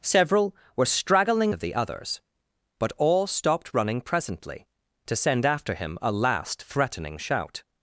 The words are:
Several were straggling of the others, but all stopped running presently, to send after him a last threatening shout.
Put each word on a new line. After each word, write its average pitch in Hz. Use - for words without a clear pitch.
Several 196
were 127
straggling 208
of 90
the 85
others, -
but 110
all 180
stopped -
running 113
presently, -
to 117
send 127
after 143
him 82
a 113
last 104
threatening 82
shout. -